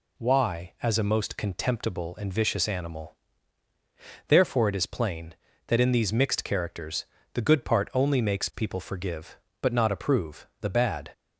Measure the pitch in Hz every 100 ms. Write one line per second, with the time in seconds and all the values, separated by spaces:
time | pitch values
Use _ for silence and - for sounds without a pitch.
0 | _ _ 117 135 113 85 87 _ 120 110
1 | 101 110 - - 104 - - 120 110 90
2 | 85 - 101 92 107 95 - 92 85 78
3 | 78 _ _ _ _ _ _ _ _ _
4 | - - _ 160 185 127 107 95 - -
5 | 110 82 82 - _ _ - 117 123 123
6 | 101 110 135 - - 98 87 - 78 -
7 | - _ _ - 110 151 - 107 101 127
8 | 143 139 107 101 - - 107 95 - 95
9 | 92 80 82 - _ _ 131 120 110 95
10 | - 127 80 - - _ 101 120 120 78
11 | 73 - _